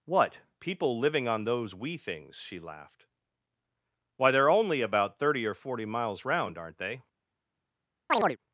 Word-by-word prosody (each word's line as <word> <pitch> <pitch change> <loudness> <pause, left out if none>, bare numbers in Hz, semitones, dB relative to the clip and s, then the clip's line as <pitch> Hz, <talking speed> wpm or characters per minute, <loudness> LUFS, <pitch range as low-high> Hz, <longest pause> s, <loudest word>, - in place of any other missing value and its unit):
"What, - - +2 0.2
people 170 -9 -2
living 145 -2 +1
on 110 -2 0
those 115 -3 -2
wee 155 - -7
things!" 75 - -10
she - - -10
laughed. 75 -4 -17 1.1
"Why 130 0 +6
they're 135 +1 +6
only 200 - +4
about 100 -3 +1
thirty 145 -5 +1
or 105 - -2
forty 120 +2 -7
miles 110 -3 -4
round, - - -1
aren't 80 -2 -13
they?" - - -6
115 Hz, 140 wpm, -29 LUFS, 100-135 Hz, 1.1 s, Why